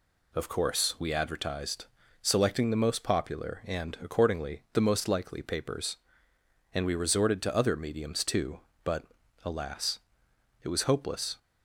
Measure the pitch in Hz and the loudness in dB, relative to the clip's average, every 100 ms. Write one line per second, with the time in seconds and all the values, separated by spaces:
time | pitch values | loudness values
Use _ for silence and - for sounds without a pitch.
0 | _ _ _ 85 - - 80 - - - | _ _ _ -8 -4 0 0 2 -2 -2
1 | 82 76 78 80 80 71 71 - - _ | -2 0 -2 -4 -6 -6 -6 -8 -12 _
2 | _ _ - 101 98 - 117 110 113 - | _ _ 2 4 4 4 2 4 2 2
3 | - 90 - 73 73 - - 90 82 - | 2 2 2 -6 -6 -8 -6 -4 -4 -8
4 | 87 - 117 90 71 76 _ - 107 104 | -2 4 4 4 -4 -8 _ 2 4 2
5 | - 92 - - - 82 - - - - | 2 0 -2 -10 -6 -6 -4 -6 -6 -8
6 | _ _ _ _ _ _ _ 90 90 85 | _ _ _ _ _ _ _ -2 0 0
7 | 85 101 107 98 101 104 127 80 78 78 | 2 2 2 2 0 2 2 0 -4 -8
8 | 73 82 - 101 67 80 _ _ - 80 | -8 -4 0 0 -2 -8 _ _ -4 -4
9 | - _ _ _ 87 80 71 67 - - | -6 _ _ _ -6 -6 -6 -4 -4 -6
10 | _ _ _ _ _ _ 76 85 - 139 | _ _ _ _ _ _ -4 0 2 2
11 | - - - - _ _ | 0 -6 -6 -8 _ _